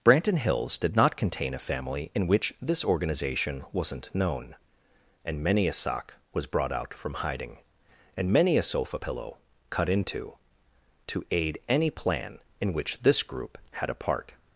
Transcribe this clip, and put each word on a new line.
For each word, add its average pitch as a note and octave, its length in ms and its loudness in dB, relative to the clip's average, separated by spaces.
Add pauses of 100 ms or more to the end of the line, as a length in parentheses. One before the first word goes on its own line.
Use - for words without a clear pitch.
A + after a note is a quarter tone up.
Branton D#3+ 360 6
Hills C2+ 400 0
did F2+ 160 0
not A#2 200 4
contain C#2+ 380 -2
a B1+ 60 -8
family C2+ 560 -6
in G2 100 2
which G2 360 4
this D#3+ 240 0
Organization C#2+ 880 0
wasn't D2+ 400 -2
known; D2 420 -2 (720)
and D2+ 180 -4
many G2 240 2
a D2+ 60 0
sock - 400 -4 (200)
was D2 120 -2
brought C2+ 260 0
out A#1+ 220 -6
from - 220 -8
hiding, C2+ 420 -6 (580)
and F#2 160 0
many D#3+ 260 6
a F#2 60 4
sofa - 340 -2
pillow A#1+ 440 -8 (320)
cut E2+ 180 0
into, F#2 460 0 (720)
to - 240 -4
aid D#2+ 360 0
any D#3 220 2
plan G2+ 500 -2 (220)
in F#2 140 0
which - 260 -4
this C3 220 4
group - 340 -8 (140)
had - 180 -4
a - 60 -4
part. - 400 -4 (220)